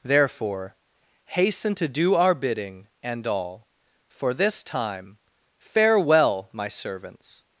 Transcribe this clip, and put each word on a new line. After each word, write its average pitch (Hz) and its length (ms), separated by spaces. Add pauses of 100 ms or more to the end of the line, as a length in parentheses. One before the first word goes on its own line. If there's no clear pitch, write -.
Therefore 113 720 (500)
hasten 208 500
to 170 120
do 165 280
our 180 200
bidding, 104 540 (120)
and 120 240
all. 98 440 (400)
For 127 240
this 196 300
time 101 560 (380)
farewell, 156 920
my 104 160
servants." 98 760 (160)